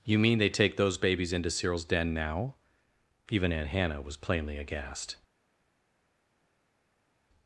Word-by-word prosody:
"You 105 0 +3
mean 115 +1 +6
they 100 -2 +5
take 100 -2 +3
those 100 -2 +3
babies 90 -2 +1
into 85 -2 -1
Cyril's 85 -1 -1
den 85 -2 +1
now?" 80 - -3 0.7
Even 95 -5 +1
Aunt 75 -2 -3
Hannah 80 -3 -1
was 70 +2 -11
plainly 75 -3 -3
aghast. 75 -1 -7
85 Hz, 130 wpm, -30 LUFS, 75-95 Hz, 0.7 s, mean